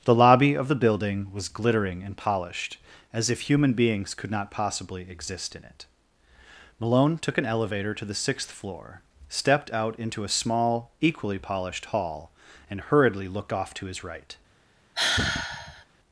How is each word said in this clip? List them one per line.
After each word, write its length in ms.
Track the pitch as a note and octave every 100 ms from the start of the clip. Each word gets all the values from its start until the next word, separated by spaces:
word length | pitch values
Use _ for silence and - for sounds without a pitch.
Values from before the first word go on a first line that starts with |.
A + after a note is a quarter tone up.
The 120 | -
lobby 400 | A#2 B2 B2+ C#3+
of 120 | C#3+ C3
the 80 |
building 520 | C#3 A2+ G#2 G#2 G2 G2
was 160 | G2+ F2+
glittering 540 | - A2+ A2 G2 F2+
and 140 | G2 G2
polished, 600 | A2 G2 F2 - - - - - _
as 160 | A2+ A2+
if 120 | A#2
human 320 | - C#3+ C#3+
beings 420 | A#2 A#2 G#2 F#2+
could 160 | - G2
not 180 | G#2+ G2+
possibly 560 | - G#2 - F#2 F#2
exist 500 | F2+ E2 - F2+ -
in 80 | -
it. 220 | - - - _ _ _ _ _ - - - _
Malone 400 | A2+ B2 D3 E3
took 180 | - -
an 80 |
elevator 480 | C3+ A2+ G#2+ G2+ G#2
to 120 | G#2+
the 100 | G#2
sixth 340 | G#2 - C3+ -
floor, 520 | - G2 F2 G#1 - _ _ -
stepped 420 | - - C#3+ -
out 240 | A2+ A2 A2
into 240 | A2+ A2
a 60 | G2+
small, 640 | - A#2 A#2 A#2 A#2 A#2+ _
equally 360 | D#3+ D#3+ G#2 G2
polished 480 | - F#2+ F#2 -
hall, 480 | - A2 F2 D2+ E2 _ - - -
and 140 | G2
hurriedly 460 | - D3 B2+ G2 F#2+
looked 260 | G2 -
off 220 | G2+ F#2
to 100 | -
his 180 | F#2+ F#2
right. 340 | F2+ E2 _ - _ _ _ _ _ - - - - - - - - - _ _ _